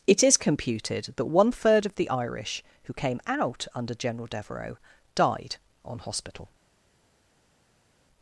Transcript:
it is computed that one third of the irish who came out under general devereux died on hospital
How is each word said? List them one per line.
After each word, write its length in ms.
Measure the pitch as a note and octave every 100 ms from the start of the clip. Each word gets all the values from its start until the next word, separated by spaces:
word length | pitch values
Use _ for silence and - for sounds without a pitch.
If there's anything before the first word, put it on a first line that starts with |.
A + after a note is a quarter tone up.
| -
it 160 | G3
is 140 | C4 -
computed 760 | - D3 - A2 - G#2+ -
that 100 | -
one 260 | B2 E3 A3
third 340 | - A3 G#3+
of 100 | G3+
the 140 | - E3+
irish 540 | B2+ A#2+ A#2+ A2 - _ _
who 100 | -
came 260 | - C3+ B2 -
out 400 | C#4+ D#3 - -
under 200 | B2+ A#2+
general 340 | A#2+ B2 A#2 A#2
devereux 500 | G#2+ - A#2+ A2+ A#2+ _ _ _
died 420 | - D3+ - - - _ _
on 160 | - A#2
hospital 500 | - - - - - _ _ _ _ _ _ _ _ _ _ _ _ _ _ _ _ _